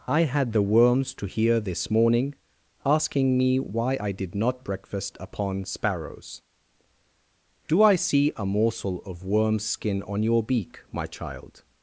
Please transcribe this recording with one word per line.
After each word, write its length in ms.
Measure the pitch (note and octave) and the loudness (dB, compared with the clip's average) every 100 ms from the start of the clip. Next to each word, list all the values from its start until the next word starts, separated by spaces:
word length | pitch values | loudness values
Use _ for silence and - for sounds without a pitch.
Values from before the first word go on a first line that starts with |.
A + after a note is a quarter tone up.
| - | 0
I 140 | D3 | 0
had 300 | D#3 C#3 B2+ | 2 0 0
the 100 | G#2+ | 2
worms 520 | G2+ A2 B2 B2+ C3+ | 4 6 6 4 0
to 100 | - | -6
hear 340 | G2 - A2+ A#2 | -6 0 2 2
this 320 | G2+ F2 - | -2 -6 0
morning, 440 | A2 A#2 A#2+ C#3 - _ _ _ _ | 4 4 2 0 -8 _ _ _ _
asking 520 | C3+ D3+ - C#3+ C3+ B2+ | 0 0 0 0 2 2
me 220 | C3 C3 | 2 0
why 380 | - A2 B2 C3+ | 0 -2 -2 -2
I 120 | G#2 | -4
did 220 | F#2+ F#2 | -4 -4
not 280 | G2 A2+ B2+ | 0 -2 -2
breakfast 540 | - F#2+ - G2+ - - | -6 -6 -4 -6 -6 -12
upon 460 | F#2+ - G2 F#2+ | -12 -4 -4 -4
sparrows. 760 | F#2+ - G#2+ F2+ D2+ - - - _ _ _ _ _ _ _ _ _ _ _ _ - | -6 -4 -4 -2 -6 -10 -16 -18 _ _ _ _ _ _ _ _ _ _ _ _ -2
Do 160 | F3+ | 4
I 120 | G#3+ | 4
see 380 | F#3 - C#3 C#3+ - | 4 2 2 2 0
a 80 | |
morsel 580 | G2 G2+ A2+ - G2+ F2+ | -2 2 2 0 -6 -6
of 180 | G2 F2 | -8 -10
worm's 420 | F#2+ G#2 A2 A2 | -2 0 2 0
skin 360 | - - G#2+ G2 | -2 -4 -2 -2
on 200 | G2 G2+ | -2 -2
your 200 | A2 A#2 | 2 0
beak, 360 | A2+ B2+ F2+ - - | 2 -2 -2 -12 -10
my 140 | F2 | -8
child? 580 | D#2 - D#2 C2 - - _ _ | -8 -8 -8 -8 -12 -20 _ _